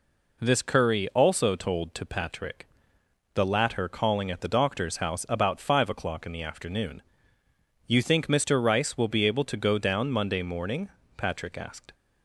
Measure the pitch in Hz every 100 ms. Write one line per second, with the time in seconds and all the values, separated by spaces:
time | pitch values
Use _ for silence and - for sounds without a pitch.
0 | _ _ _ _ 117 127 - 139 120 110
1 | 95 123 160 185 113 95 - 87 82 -
2 | - 95 85 - 87 - - _ _ _
3 | _ _ _ - 95 101 113 - 90 -
4 | 110 104 95 87 87 113 139 - 85 -
5 | 85 82 - 117 101 90 - 143 107 -
6 | 92 80 85 82 80 - 85 101 92 65
7 | _ _ _ _ _ _ _ _ - 123
8 | - 165 - 143 - 139 117 110 - -
9 | 113 110 104 120 139 107 104 104 98 98
10 | 139 117 101 92 90 85 90 139 202 _
11 | _ - 98 87 87 - 85 - - _
12 | _ _